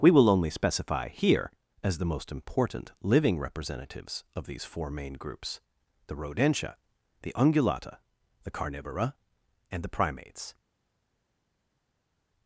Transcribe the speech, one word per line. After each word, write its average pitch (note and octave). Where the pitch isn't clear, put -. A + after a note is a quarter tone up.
We D3
will C#3
only F#2
specify D2
here, E3
as F2
the F2
most D2+
important -
living A2+
representatives C#2
of E2
these C2
four D#2
main C#2
groups, -
the -
rodentia, D2
the E2
ungulata, B2+
the -
carnivora, D2
and F2
the -
primates. -